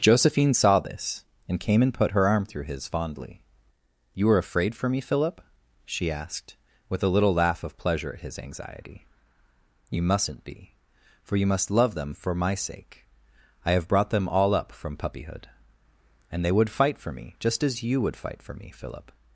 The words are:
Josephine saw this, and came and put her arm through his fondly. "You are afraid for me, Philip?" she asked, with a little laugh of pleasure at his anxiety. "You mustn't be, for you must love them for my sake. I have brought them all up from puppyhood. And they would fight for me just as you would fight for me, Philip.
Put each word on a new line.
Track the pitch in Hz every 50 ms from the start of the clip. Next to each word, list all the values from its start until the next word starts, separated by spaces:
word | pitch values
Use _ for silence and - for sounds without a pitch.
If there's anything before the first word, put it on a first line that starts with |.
Josephine | - 107 113 - - 151 - 143 143 143 127
saw | - - 101 98 92
this, | - - 95 - - - - - _ _ _ _ _
and | - 90 90
came | - - 104 110 127
and | 131 -
put | - 110 -
her | 95 98 95
arm | 98 107 107 98
through | - - 76 71
his | 76 71 67 -
fondly. | - - 82 82 80 73 - 60 - - - _ _ _ _ _ _ _ _ _ _ _ _ _ _ _
"You | 92 101 110
are | 110 92
afraid | 85 - - 87 90 107 117
for | - - 123
me, | 131 135
Philip?" | - - - 143 151 165 - - - _ _ _ _ _ _ _ _
she | - - - 90 82
asked, | 76 73 73 73 - - _ - - _ _ _ _ _ _ _
with | 95 92 104
a | 95
little | 90 101 101 101 90
laugh | 85 85 85 85 - -
of | 76 -
pleasure | - - 90 82 76 76 71 -
at | -
his | - - - -
anxiety. | - 67 - - - - - - - - - 98 _ _ _ _ _ _ _ _ _ _ _ _ _ _ _ _ _ _
"You | - 85
mustn't | 85 87 95 101 - - - - _
be, | - - - - _ _ _ _ _ _ _ _ _ _ _
for | _ - 101
you | 101 98
must | 98 98 92 - -
love | 98 110 123 120 95
them | 85 71 71 71
for | - - 95 87
my | 87 90 92 98
sake. | - - - - - - _ - - _ _ _ _ _ _ _ - _ _ _ _ _
I | 87 90
have | 92 82
brought | - 98 98 104 -
them | - 104 95
all | - - 95 98 101 104
up | 87 - -
from | - - - 78 73
puppyhood. | - - 76 - 62 - - - - - - _ _ _ _ _ _ _ _ _ _ _ _ _ _ _ _
And | - 87 85
they | 87
would | 92 104 113 107
fight | - - 139 151 -
for | - - -
me | 67 - - - - _
just | - 117 - - 151
as | 139 123 - 117
you | 117 131 135
would | 110 80 -
fight | - - - - -
for | - - 73
me, | - - -
Philip. | - - - 60 57 - - - _ _ _ _ _